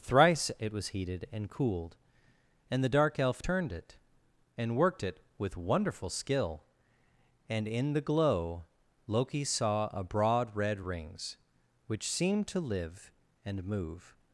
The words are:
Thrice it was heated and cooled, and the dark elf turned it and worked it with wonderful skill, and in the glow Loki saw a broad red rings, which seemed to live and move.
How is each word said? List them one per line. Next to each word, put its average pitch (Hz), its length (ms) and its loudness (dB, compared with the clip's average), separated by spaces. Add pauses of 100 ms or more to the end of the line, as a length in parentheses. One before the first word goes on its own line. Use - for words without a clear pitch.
Thrice 151 580 6
it 107 140 -4
was 104 160 -4
heated 92 420 -4
and 107 180 -6
cooled, 90 460 -2 (720)
and 131 140 0
the 131 60 2
dark 147 300 2
elf 127 260 0
turned 175 320 -2
it - 240 -12 (600)
and 117 200 0
worked 170 260 2
it 92 180 -4 (180)
with 98 180 -2
wonderful 107 520 0
skill, - 540 -2 (880)
and 110 180 -2
in 123 260 0
the 147 80 2
glow 98 640 0 (420)
Loki 131 360 0
saw 107 500 0
a 95 100 -4
broad 110 520 2
red 104 260 0
rings, 87 580 -8 (500)
which - 240 -4
seemed 196 380 0
to 190 100 -4
live 95 520 -4 (340)
and 98 200 -6
move. 90 500 -4 (180)